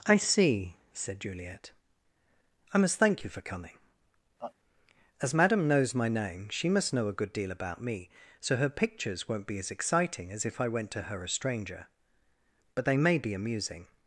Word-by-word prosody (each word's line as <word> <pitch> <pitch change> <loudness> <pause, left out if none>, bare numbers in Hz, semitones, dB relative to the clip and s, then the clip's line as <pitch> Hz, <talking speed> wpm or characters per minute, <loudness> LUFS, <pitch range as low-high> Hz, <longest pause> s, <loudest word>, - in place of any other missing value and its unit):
"I 210 0 +9
see," 130 - +4 0.2
said 95 0 -6
Juliet. 95 -3 -11 1.0
"I 200 - +6
must 185 -2 +4
thank 210 -3 +5
you - - -8
for 95 - -11
coming. 90 -3 -11 1.4
As 160 - 0
Madame 185 0 +6
knows 135 -4 +4
my 120 -2 +1
name, 105 -3 -4
she 170 - -1
must 190 -5 +2
know 120 -5 +1
a 100 - -3
good 100 0 -4
deal 100 -3 -4
about 90 +3 -8
me, 100 -7 -6 0.3
so 135 - +1
her 145 +2 +2
'pictures' 145 - -3
won't 110 -4 -4
be 100 -3 -6
as 95 - -5
exciting 170 - 0
as 105 - -3
if 115 - -6
I 125 - +1
went 115 -3 -3
to - - -5
her 100 -3 -8
a 90 - -7
stranger. 100 -6 -3 0.9
But 130 +1 -3
they 135 -1 +4
may 165 +3 +5
be 110 -6 -4
amusing." 100 -4 -5
115 Hz, 185 wpm, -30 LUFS, 95-150 Hz, 1.4 s, I